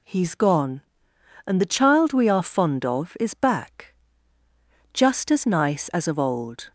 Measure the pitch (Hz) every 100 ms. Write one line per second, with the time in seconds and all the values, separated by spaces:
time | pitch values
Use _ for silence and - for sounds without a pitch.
0 | _ 185 170 - 208 170 139 131 _ _
1 | _ _ _ - - 185 190 - 269 294
2 | 320 262 226 196 170 - 170 135 127 123
3 | 175 - 226 - 262 175 - - - _
4 | _ _ _ _ _ _ _ _ _ -
5 | 262 254 - - 240 175 147 147 - 175
6 | 165 151 135 120 117 117 -